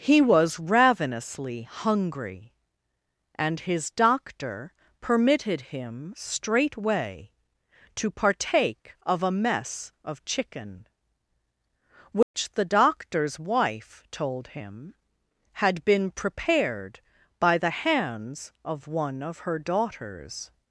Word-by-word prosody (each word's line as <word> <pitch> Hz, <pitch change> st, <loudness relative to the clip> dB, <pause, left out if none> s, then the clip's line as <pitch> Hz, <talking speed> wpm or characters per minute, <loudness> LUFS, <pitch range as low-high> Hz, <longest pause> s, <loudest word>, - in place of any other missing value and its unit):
He 290 Hz, +2 st, +7 dB
was 165 Hz, -, +6 dB
ravenously 150 Hz, -, +2 dB
hungry, 130 Hz, -, -3 dB, 0.8 s
and 155 Hz, +1 st, -1 dB
his 170 Hz, -3 st, -3 dB
doctor 230 Hz, +3 st, 0 dB, 0.3 s
permitted 230 Hz, -, +2 dB
him 130 Hz, -, -10 dB
straightway 215 Hz, -, -1 dB, 0.6 s
to 220 Hz, -, -2 dB
partake 320 Hz, -, 0 dB
of 180 Hz, -1 st, 0 dB
a 185 Hz, -, +2 dB
mess 205 Hz, +6 st, -2 dB
of -, -, -10 dB
chicken, 105 Hz, -, -6 dB, 1.3 s
which 235 Hz, +4 st, +1 dB
the 210 Hz, -, 0 dB
doctor's 170 Hz, -, +2 dB
wife 155 Hz, -, -2 dB
told 130 Hz, -5 st, -7 dB
him 110 Hz, -, -14 dB, 0.7 s
had 185 Hz, -5 st, +2 dB
been 200 Hz, -2 st, +4 dB
prepared 195 Hz, -, -1 dB, 0.4 s
by 170 Hz, 0 st, +5 dB
the 170 Hz, 0 st, -1 dB
hands 140 Hz, -, -2 dB
of 155 Hz, -3 st, -7 dB
one 150 Hz, -4 st, -4 dB
of 165 Hz, +3 st, -9 dB
her 165 Hz, -3 st, -2 dB
daughters. 155 Hz, -, -5 dB
170 Hz, 100 wpm, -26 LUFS, 130-220 Hz, 1.3 s, He